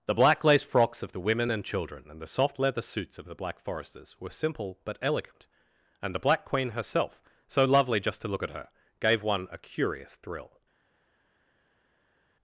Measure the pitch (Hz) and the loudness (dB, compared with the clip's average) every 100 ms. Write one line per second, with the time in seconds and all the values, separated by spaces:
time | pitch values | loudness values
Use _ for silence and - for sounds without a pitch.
0 | - 101 131 151 156 147 - 127 117 - | -2 4 4 6 4 4 4 4 4 2
1 | 101 95 92 113 120 110 - 98 80 71 | -8 -2 0 0 0 -2 -2 -4 -4 -10
2 | - 80 80 - 139 - 135 127 - 110 | -14 -12 -6 0 0 2 0 0 -6 -6
3 | 92 - 82 85 90 - - 82 76 - | -6 -12 -14 -8 -8 -6 -8 -8 -8 -16
4 | 69 - 95 - 156 151 98 92 - - | -18 -12 -10 -4 -4 -4 -10 -8 -10 -4
5 | 135 139 - _ _ _ _ _ _ _ | -2 -2 -4 _ _ _ _ _ _ _
6 | 98 87 131 156 - 135 127 113 - 165 | -6 0 2 2 0 -2 -2 -4 -2 -2
7 | - - _ _ _ - 131 139 127 110 | -2 -8 _ _ _ 2 6 6 4 0
8 | 104 - 107 98 87 76 - _ _ _ | 0 -4 -6 -4 -4 -8 -14 _ _ _
9 | 110 113 107 98 92 85 - - 120 71 | 2 2 2 -2 -2 -12 -12 -2 -2 -2
10 | 67 - - 82 - _ _ _ _ _ | -12 -16 -10 -10 -12 _ _ _ _ _
11 | _ _ _ _ _ _ _ _ _ _ | _ _ _ _ _ _ _ _ _ _
12 | _ _ _ _ | _ _ _ _